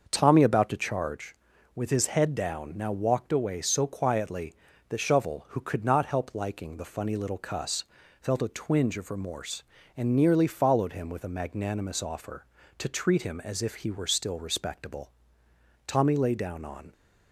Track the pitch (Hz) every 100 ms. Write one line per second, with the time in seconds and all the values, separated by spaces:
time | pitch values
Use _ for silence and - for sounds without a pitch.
0 | _ - 139 156 131 113 107 104 - 98
1 | 78 73 - _ _ _ _ - 120 135
2 | - 160 156 127 92 78 73 92 107 98
3 | 110 123 _ 147 110 90 - - 139 -
4 | 131 113 104 92 82 _ _ _ _ 117
5 | - 143 85 73 - 123 - 117 113 139
6 | - 131 127 104 101 - 82 85 87 -
7 | 104 107 98 92 - 92 76 - - -
8 | - _ - 131 117 - - 151 123 101
9 | 95 101 95 73 - - _ - - -
10 | 120 127 160 165 165 - 135 123 90 90
11 | 85 85 95 90 87 104 101 104 95 -
12 | 82 80 - 69 _ _ - _ 135 -
13 | - 180 - 117 - 98 110 - 110 98
14 | 87 - 104 85 80 82 82 - - 69
15 | 69 _ _ _ _ _ _ _ - 135
16 | 143 147 123 117 92 82 76 71 76 _
17 | _ _ _